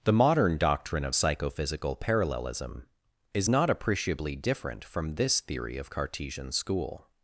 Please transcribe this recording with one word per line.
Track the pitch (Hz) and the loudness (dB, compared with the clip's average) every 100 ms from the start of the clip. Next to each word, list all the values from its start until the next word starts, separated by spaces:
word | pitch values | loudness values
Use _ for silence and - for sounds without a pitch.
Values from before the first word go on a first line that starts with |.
The | - | 4
modern | 110 135 156 98 78 | 6 6 6 4 4
doctrine | 78 73 - 78 | 2 2 -2 -2
of | 69 | -2
psychophysical | - 78 73 71 - 76 76 73 - | 0 0 0 -4 -4 -6 -2 -4 -4
parallelism | - 110 82 62 62 62 64 60 - _ _ _ _ | 0 2 2 -2 -6 -8 -8 -10 -16 _ _ _ _
is | 104 101 | 0 4
not | 131 165 | 4 4
appreciably | - - 98 - 76 76 | 2 0 0 0 -2 -4
different | 69 92 135 69 55 | -2 -2 -2 -6 -10
from | - 87 80 | -6 -4 -4
this | 76 131 - | -2 0 0
theory | - 67 58 65 | -2 -6 -4 -6
of | 67 | -6
Cartesian | - 71 - 69 67 65 | -6 -6 -6 -8 -8 -6
school. | - - 95 73 78 _ _ | -6 -2 -2 -4 -10 _ _